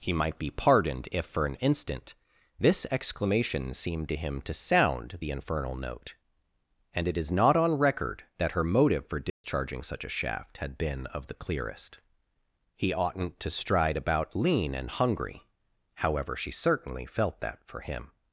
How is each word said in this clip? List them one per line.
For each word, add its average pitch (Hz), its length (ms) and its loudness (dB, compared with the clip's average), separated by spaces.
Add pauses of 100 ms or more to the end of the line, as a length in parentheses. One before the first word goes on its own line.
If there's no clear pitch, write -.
He 90 120 0
might 78 260 0
be 76 100 -2
pardoned 78 640 4
if 85 140 0
for - 200 0
an 69 100 -2
instant 123 600 0 (440)
this 139 300 4
exclamation 98 840 0
seemed 80 340 -2
to 78 60 0
him 73 260 -4
to - 120 -6
sound 78 680 0
the 76 120 -4
infernal 69 440 -4
note, 64 400 -8 (800)
and 87 140 0
it 85 100 0
is 80 160 -2
not 123 240 6
on 165 200 2
record 135 460 0 (140)
that 82 160 0
her 85 100 2
motive 92 420 4
for 76 140 -4
discharging 65 640 -4
such - 220 -4
a - 100 -6
shaft - 440 -6
had 69 180 -8
been 67 300 -2
of 69 200 -8
the - 60 -10
clearest. - 680 -6 (800)
He 92 160 0
oughtn't 87 480 -2
to 87 100 -2
stride 80 460 2
about 80 400 0
lean 110 360 2
and 65 160 -4
hungry, 98 580 -2 (480)
however 71 420 0
she - 140 -6
certainly 65 540 0
felt - 360 -2
that 57 240 -6
for - 160 -12
him. 62 300 -8 (220)